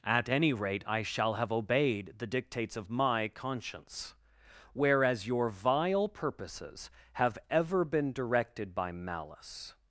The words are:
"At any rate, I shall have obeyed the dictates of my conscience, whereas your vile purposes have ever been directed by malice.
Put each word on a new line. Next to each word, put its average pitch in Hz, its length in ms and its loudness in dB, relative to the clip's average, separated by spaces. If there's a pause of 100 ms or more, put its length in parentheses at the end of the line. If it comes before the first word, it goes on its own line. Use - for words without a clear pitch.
"At 117 260 2
any 143 240 4
rate, 101 340 0
I 110 160 0
shall 110 320 0
have 110 160 -2
obeyed 113 640 0
the 117 100 -6
dictates 120 480 -4
of 98 140 -8
my 120 380 2
conscience, - 880 -10 (580)
whereas 131 540 4
your 120 220 2
vile 147 580 2
purposes - 800 -8 (240)
have 123 240 2 (120)
ever 170 360 2
been 147 260 0
directed 117 640 0
by 90 180 -2
malice. 85 840 -8 (160)